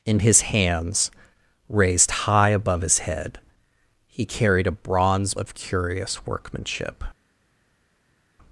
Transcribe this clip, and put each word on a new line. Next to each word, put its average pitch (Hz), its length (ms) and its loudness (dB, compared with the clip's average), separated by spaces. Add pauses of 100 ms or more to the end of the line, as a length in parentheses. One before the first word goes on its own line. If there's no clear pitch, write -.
In 107 180 2
his 104 200 6
hands, 87 720 0 (580)
raised 92 420 2
high 104 380 4
above 101 320 0
his 87 180 0
head, - 380 -8 (720)
he - 160 -6
carried 95 440 2
a 87 40 0
bronze 95 640 0
of 101 160 -8
curious 92 720 -6
workmanship. - 800 -10 (1500)